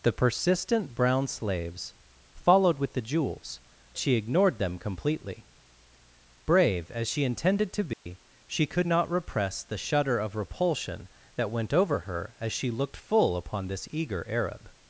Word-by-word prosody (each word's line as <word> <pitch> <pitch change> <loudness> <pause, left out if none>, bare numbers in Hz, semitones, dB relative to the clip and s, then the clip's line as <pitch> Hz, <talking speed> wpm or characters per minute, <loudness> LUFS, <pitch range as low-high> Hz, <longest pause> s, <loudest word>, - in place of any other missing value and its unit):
The 120 - +5
persistent 180 - +1
brown 130 +2 +3
slaves 90 -7 -4 0.4
followed 180 -4 +5
with 140 - -2
the 130 - -2
jewels, 145 +5 -3 0.4
she 130 - +3
ignored 130 - +3
them 90 -4 -2
completely. 105 - -4 1.0
Brave 125 - +4
as 115 -1 -3
she 140 +4 +1
intended 185 - +1
to 210 - 0
be, 90 - -9 0.3
she 155 - +1
could 175 +4 0
not 170 0 +2
repress 105 - -2
the 110 - -7
shudder 135 - +1
of 105 0 -4
repulsion 160 - -2 0.3
that 120 -4 -1
went 115 +1 -3
over 185 +5 +3
her 95 +5 -7
as 115 -1 -3
she 125 - -1
looked 135 +4 -3
full 215 - +3
upon 95 +1 -5
this 95 -1 -6
eager 150 - -4
Arab. - - -3
125 Hz, 155 wpm, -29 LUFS, 105-165 Hz, 1.0 s, The